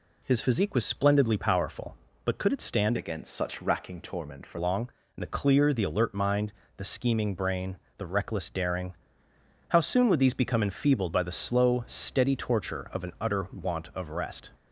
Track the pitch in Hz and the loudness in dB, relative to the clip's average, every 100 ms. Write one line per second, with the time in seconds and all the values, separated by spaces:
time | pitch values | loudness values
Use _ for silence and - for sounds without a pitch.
0 | _ _ - 123 - 120 202 131 - - | _ _ 0 2 2 2 2 2 2 4
1 | 143 143 117 107 - 92 76 - - - | 4 6 4 2 2 0 0 -6 -12 -14
2 | _ _ - - 202 262 - 113 104 120 | _ _ -4 0 -2 0 0 2 2 0
3 | - 80 - - - - 92 82 - 87 | -4 -6 -2 -2 -2 -4 0 -2 -2 -12
4 | - 90 76 69 - 90 87 98 120 _ | -8 -8 -8 -12 -10 -4 0 0 -4 _
5 | _ - 92 - 143 139 147 123 90 82 | _ -10 -8 0 4 4 4 2 0 0
6 | 113 101 101 101 107 _ _ - 95 - | -2 0 0 0 -2 _ _ -8 -4 -2
7 | 123 113 107 92 95 92 92 90 _ - | 0 0 0 0 0 0 -4 -8 _ -12
8 | 85 98 - 107 - 95 90 90 90 - | -2 -2 0 -4 -2 -2 -2 -2 -4 -10
9 | _ _ _ _ _ _ _ 170 - 247 | _ _ _ _ _ _ _ 2 4 2
10 | 247 156 131 123 120 113 104 - 147 123 | 4 4 4 2 0 2 0 0 0 2
11 | 90 90 87 - - 120 127 123 123 - | 2 0 0 -2 0 2 2 2 -2 -2
12 | - - 127 135 - 113 - 73 - 95 | 0 0 0 0 0 -2 0 -8 -6 -6
13 | 90 - 107 101 95 104 90 82 - - | -6 -4 -2 -2 -4 -6 -4 -4 -6 -10
14 | 80 80 78 - - - _ | -6 -6 -6 -8 -12 -20 _